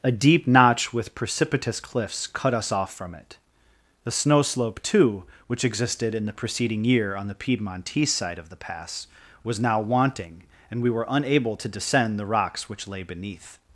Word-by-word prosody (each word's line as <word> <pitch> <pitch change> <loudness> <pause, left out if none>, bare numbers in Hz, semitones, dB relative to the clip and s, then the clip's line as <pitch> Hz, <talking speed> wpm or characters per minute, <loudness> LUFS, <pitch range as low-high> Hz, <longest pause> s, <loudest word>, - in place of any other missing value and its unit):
A 130 - +3
deep 150 +7 +5
notch 125 -2 +7
with 115 -1 -4
precipitous - - -2
cliffs - - -4
cut - - -1
us - - -3
off" 95 -1 -2
from 90 -2 -12
it: 75 - -20 0.7
the - - -6
snow 145 +4 +4
slope, 130 -5 -2
too, 115 - +3 0.2
which 120 +1 -4
existed 115 -1 -1
in 110 -1 -3
the 105 - -6
preceding 115 0 -3
year 115 -5 +2
on 100 +1 -8
the 100 - -9
Piedmontese 105 +5 -2
side 85 - -2
of 80 -1 -17
the 90 - -18
pass, - - -10 0.4
was 115 -1 -4
now 115 -2 +2
wanting, 110 -7 -1 0.3
and 120 +2 -4
we 120 - +2
were 115 -1 -1
unable 135 -5 +1
to 120 - -8
descend 110 +2 +1
the 105 - -6
rocks 110 +3 -1
which - - -10
lay 95 -1 -9
beneath. 90 +1 -13
115 Hz, 185 wpm, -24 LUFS, 100-125 Hz, 0.7 s, notch